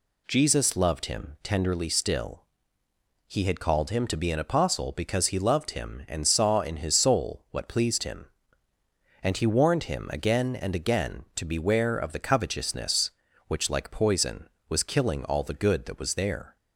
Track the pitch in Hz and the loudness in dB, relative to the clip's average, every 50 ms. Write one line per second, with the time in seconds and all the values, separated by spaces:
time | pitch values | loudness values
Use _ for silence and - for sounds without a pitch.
0 | _ _ _ _ _ - - 131 143 147 - 147 127 - - 92 90 87 80 - | _ _ _ _ _ 0 2 4 4 6 4 4 2 2 2 2 2 2 2 0
1 | - - 64 55 - 71 71 _ _ - 107 95 92 92 90 85 85 80 - - | -4 -8 -8 -8 -10 -12 -16 _ _ -2 0 2 2 2 2 0 -2 0 0 0
2 | - 104 82 64 58 - - - _ _ _ _ _ _ _ _ _ _ _ _ | 2 2 0 0 -2 -6 -10 -16 _ _ _ _ _ _ _ _ _ _ _ _
3 | _ _ _ _ _ _ - 110 90 98 87 - - 85 78 76 76 76 104 117 | _ _ _ _ _ _ -2 0 0 0 0 0 2 2 2 2 2 0 -2 -2
4 | 123 113 - 78 85 85 80 78 78 - - 143 180 180 - - 67 65 - - | 0 -2 -2 -2 0 0 0 -2 -2 0 2 2 2 2 0 -2 -4 -6 -4 -6
5 | 85 - - 95 - - - 92 92 110 139 151 147 - - - 58 - 113 - | -6 -2 0 0 0 0 0 0 2 2 2 2 -2 -4 -8 -8 -10 -8 -12 -14
6 | - - - 78 73 - - - 110 104 107 107 82 76 82 76 78 80 - - | -12 -8 -6 -2 0 2 4 4 4 4 4 4 2 0 -4 -4 -2 2 2 4
7 | - 131 123 87 64 - - - _ _ - 69 - - - 117 120 117 110 - | 6 6 4 4 2 -4 -8 -12 _ _ -8 -8 -8 -2 0 0 0 2 0 -2
8 | - 117 101 87 82 - _ _ _ _ _ _ _ _ _ _ _ _ _ _ | -4 -6 -8 -10 -14 -20 _ _ _ _ _ _ _ _ _ _ _ _ _ _
9 | _ _ _ _ - 95 95 - 117 113 107 120 147 165 175 160 - - 73 58 | _ _ _ _ -2 -2 0 2 2 4 4 6 4 4 4 0 -2 -4 -6 -6
10 | 50 - - 76 - 107 113 123 127 127 127 - - 98 90 87 80 - 120 107 | -6 -8 -8 -2 0 0 2 2 0 -2 -4 -4 -4 -2 -2 -2 0 0 0 0
11 | 71 57 50 - - _ _ - 87 80 82 80 78 98 110 113 117 117 117 - | 0 -2 -6 -10 -16 _ _ -8 -4 -4 -4 0 2 2 4 4 2 0 0 -2
12 | - 78 73 73 - - 135 135 - - - - - - - 62 - - - - | -4 -4 -6 -8 0 0 2 2 2 -2 -4 -4 -4 -6 -6 -6 -4 -2 0 0
13 | - - _ _ _ _ _ _ _ _ 78 76 - - 71 69 - - - - | 0 -2 _ _ _ _ _ _ _ _ -4 -2 -2 0 -2 -2 -2 -4 -2 2
14 | 110 107 101 85 - 62 53 - - _ _ _ _ _ - - - - - 147 | 2 4 4 2 0 -2 -4 -8 -14 _ _ _ _ _ -2 -2 -2 0 0 2
15 | 127 110 78 69 - - 71 73 71 - 78 - 98 104 92 69 - - - - | 2 2 0 -2 -2 -2 -2 -2 0 -2 -4 0 2 2 2 2 -2 -10 -10 -8
16 | 69 - - - 95 101 80 - - - _ _ _ _ _ | -6 -6 -4 -2 -2 -2 -4 -6 -8 -14 _ _ _ _ _